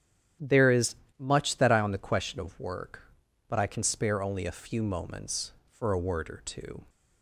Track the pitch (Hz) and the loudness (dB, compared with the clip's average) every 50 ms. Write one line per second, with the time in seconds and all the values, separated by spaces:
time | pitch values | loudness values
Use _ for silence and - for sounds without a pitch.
0 | _ _ _ _ _ _ _ _ 156 127 139 135 135 131 123 120 120 - - - | _ _ _ _ _ _ _ _ 0 4 6 6 8 8 6 6 4 0 -4 -10
1 | - _ _ _ 131 131 143 147 - - - - 135 117 117 110 104 101 98 98 | -20 _ _ _ 0 2 2 2 2 0 0 4 6 6 6 4 4 0 -2 -4
2 | - - 113 98 - - - 90 87 90 - - - 92 90 92 87 - - - | -2 -2 -2 -2 -2 -4 -8 -8 -10 -10 -10 -10 -10 -8 -8 -8 -10 -12 -16 -20
3 | - _ _ _ _ _ _ _ _ _ 123 107 101 98 - 117 104 - - - | -20 _ _ _ _ _ _ _ _ _ 0 0 0 0 -2 -4 -2 -2 -2 0
4 | 117 107 104 98 98 98 98 95 92 87 - - - - - 113 110 104 92 85 | 0 0 0 0 -2 -4 -4 -4 -4 -6 -6 -8 -10 -6 -4 -2 0 0 -2 -4
5 | 87 - - - - - - - - - - _ _ _ _ _ 123 107 98 90 | -4 -8 -12 -12 -8 -8 -6 -6 -6 -8 -14 _ _ _ _ _ -2 0 0 0
6 | 87 92 90 80 78 - - - - - - - - - - - - _ _ _ | 0 0 -2 -2 -4 -6 -12 -12 -14 -12 -12 -12 -12 -12 -14 -14 -16 _ _ _
7 | _ _ _ _ | _ _ _ _